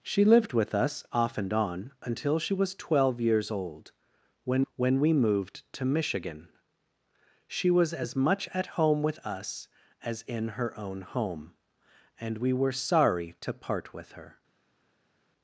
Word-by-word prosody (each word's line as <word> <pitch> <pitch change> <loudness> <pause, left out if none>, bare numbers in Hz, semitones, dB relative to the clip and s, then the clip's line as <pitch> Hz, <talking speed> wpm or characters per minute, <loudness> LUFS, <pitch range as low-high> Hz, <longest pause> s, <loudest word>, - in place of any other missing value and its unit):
She 205 -1 +3
lived 225 +1 +7
with 115 -4 +1
us, 145 0 0
off 120 0 0
and 105 -1 -2
on, 105 +1 -2
until 145 +6 -1
she 195 +5 -1
was 195 0 0
twelve 135 -9 +2
years 110 -2 +2
old, 90 -7 -6 0.5
when 130 +1 +2
when 130 +1 +2
we 155 +3 +4
moved 105 - +1
to 130 - -5
Michigan. 95 - -2 1.0
She 180 - 0
was 175 -2 +4
as 170 - -5
much 185 +10 +2
at 185 0 -4
home 155 -2 +3
with 155 0 -1
us - - -7 0.4
as 115 -1 -5
in 115 -2 -4
her 120 +1 -4
own 95 -2 -7
home 90 -7 -5 0.7
and 115 -1 -5
we 130 +3 +1
were 135 +1 +1
sorry 130 - +2
to - - -4
part - - -6
with - - -13
her." - - -17
125 Hz, 155 wpm, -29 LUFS, 105-155 Hz, 1.0 s, lived